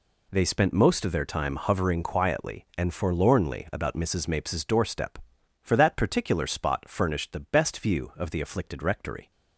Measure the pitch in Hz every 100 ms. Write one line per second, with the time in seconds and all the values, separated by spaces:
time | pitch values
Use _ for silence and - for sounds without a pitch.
0 | _ _ _ 95 87 - 98 90 139 170
1 | 95 80 73 80 71 69 - 98 92 85
2 | 82 92 92 69 - 53 _ - 87 -
3 | 98 87 98 131 76 53 - 78 80 -
4 | 85 90 80 78 - 82 - 110 113 -
5 | - - - _ _ _ - 117 160 -
6 | 107 240 - 87 67 - 76 65 - -
7 | 85 73 - 78 71 151 160 - 113 80
8 | - - 80 80 71 95 - 71 78 92
9 | - 55 - _ _